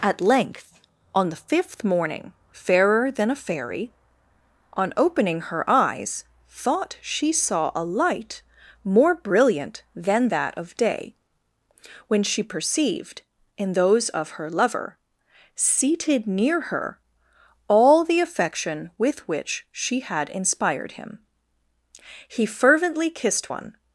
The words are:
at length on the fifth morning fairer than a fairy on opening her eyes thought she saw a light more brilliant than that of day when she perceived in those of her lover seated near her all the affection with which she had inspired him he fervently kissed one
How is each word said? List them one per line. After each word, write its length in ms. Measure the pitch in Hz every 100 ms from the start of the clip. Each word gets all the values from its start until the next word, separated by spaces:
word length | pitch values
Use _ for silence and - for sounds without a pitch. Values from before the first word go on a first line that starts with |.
at 180 | 208 -
length 600 | 185 254 170 - - _ _ _ _
on 160 | 190 185
the 120 | -
fifth 420 | - 320 359 -
morning 500 | 202 175 160 - - _ _
fairer 600 | - - 185 196 214 269
than 180 | 233 208
a 60 |
fairy 560 | 277 - 160 120 90 233 _ _ _ _ _ _ _ _
on 200 | - 190 -
opening 440 | 330 320 196 165
her 220 | - 165 -
eyes 540 | 254 165 120 - - - _ _
thought 480 | - 247 339 - -
she 300 | - - 302
saw 400 | 311 - 175 156
a 80 | -
light 580 | 170 196 339 233 220 - _ _ - _
more 300 | 196 196 320
brilliant 680 | 349 202 190 262 156 139 - _
than 340 | - 175 220 254
that 300 | 156 143 -
of 200 | 170 -
day 380 | 220 - - _ _ _ _ _ _ _ - - _
when 160 | 208
she 200 | 202 -
perceived 760 | 214 160 - - 285 170 - - _ _ _ -
in 160 | 196
those 360 | 185 180 226 226
of 260 | 160 156 -
her 120 | 156
lover 480 | 170 233 - - _ _ _ _ _ _ -
seated 720 | - - 262 330 - 269 214
near 320 | 190 240 311 -
her 280 | 143 - - _ _ _ _ _ _ -
all 380 | 208 254 311
the 160 | 330 339
affection 680 | 339 - 165 - 180 151 165 -
with 280 | 214 - -
which 400 | 156 - - _
she 260 | - - 247
had 300 | 247 165 143
inspired 640 | 190 185 - 185 143 -
him 260 | - - - _ _ _ _ _ _ _ - - - -
he 160 | - 214
fervently 640 | - 247 311 349 311 330
kissed 400 | 330 214 - -
one 280 | 131 - - _